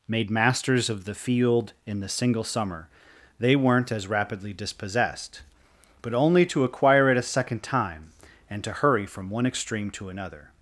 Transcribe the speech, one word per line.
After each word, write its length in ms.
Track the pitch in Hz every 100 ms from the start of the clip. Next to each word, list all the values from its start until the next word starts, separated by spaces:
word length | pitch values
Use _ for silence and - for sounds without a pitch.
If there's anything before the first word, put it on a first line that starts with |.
| -
Made 220 | 113 104
masters 600 | 110 117 123 - 127 113
of 160 | 104
the 100 | 95
field 580 | 101 - 123 123 120 107 -
in 140 | - 101
the 100 | 98
single 340 | - 123 113
summer, 460 | 110 117 101 82 80 _ _ - _ _
they 160 | 120 139
weren't 360 | 131 123 123
as 160 | 110 95
rapidly 460 | 104 101 104 104
dispossessed; 880 | 95 104 - 104 110 101 - - - - _ _ _ _ _
but 120 | 120
only 320 | 120 156 175 175
to 180 | 151
acquire 460 | 127 - 139 139 135
it 80 | 123
a 40 |
second 400 | 120 135 127 113
time, 460 | - 131 98 80 80 _ - - _
and 140 | 101
to 80 | 104
hurry 340 | 98 147 117 98
from 240 | - 95
one 160 | 107 127
extreme 440 | - - 110 101
to 160 | - 98
another. 420 | 95 92 76 73 _